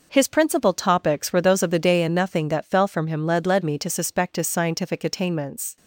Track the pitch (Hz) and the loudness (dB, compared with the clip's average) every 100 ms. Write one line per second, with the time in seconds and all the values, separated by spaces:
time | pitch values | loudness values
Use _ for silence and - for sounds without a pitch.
0 | _ 277 - - 320 330 208 175 196 175 | _ 0 2 0 2 2 0 0 0 2
1 | 160 147 - 180 180 190 180 170 180 175 | 2 -2 0 2 2 2 2 2 2 2
2 | 165 175 185 175 151 151 - 190 196 175 | 2 0 0 -2 0 -2 0 0 2 -2
3 | 160 156 156 170 170 196 170 147 175 - | -4 -2 0 0 2 0 0 -4 -4 -4
4 | 165 - 180 - 165 - 170 165 175 165 | -4 -2 -2 -4 -4 -2 -2 -2 -4 -4
5 | 160 - 180 165 139 151 - - | -4 -4 -4 -2 -6 -10 -12 -12